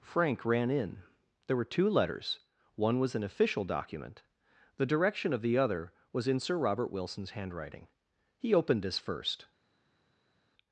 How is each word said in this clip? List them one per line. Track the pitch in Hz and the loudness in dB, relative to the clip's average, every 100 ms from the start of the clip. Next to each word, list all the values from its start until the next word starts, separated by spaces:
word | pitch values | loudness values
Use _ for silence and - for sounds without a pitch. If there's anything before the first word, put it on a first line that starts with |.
Frank | - 170 165 117 | -2 0 2 2
ran | 113 117 120 | 2 2 2
in. | 143 101 98 - _ _ _ | 0 -2 -8 -18 _ _ _
There | - | -2
were | 127 113 - | 0 0 2
two | 202 | 4
letters. | 170 85 57 - - _ _ _ | 4 2 -2 -6 -10 _ _ _
One | - 107 123 | 0 2 4
was | 131 | 2
an | 120 | 0
official | 101 - 214 - | -4 0 0 2
document; | 92 78 - 78 62 - _ _ _ _ - - | -2 -4 -4 -10 -10 -14 _ _ _ _ -20 -4
the | |
direction | 131 156 185 - 185 | 0 2 2 0 -2
of | 123 | 0
the | 117 123 | 2 2
other | 131 90 85 _ _ | 2 0 -6 _ _
was | 131 120 | -4 0
in | 131 | 0
Sir | - 175 | 0 0
Robert | 120 104 120 | 0 0 -2
Wilson's | 95 90 - 98 | -4 -6 -8 -10
handwriting. | 104 95 87 73 - - _ _ _ _ _ | -8 -8 -8 -10 -12 -20 _ _ _ _ _
He | 226 | 2
opened | 185 - 117 | 2 4 0
this | 95 - | 0 -4
first. | - 80 - - - _ _ _ _ _ _ _ _ _ _ _ _ | -6 -6 -6 -8 -14 _ _ _ _ _ _ _ _ _ _ _ _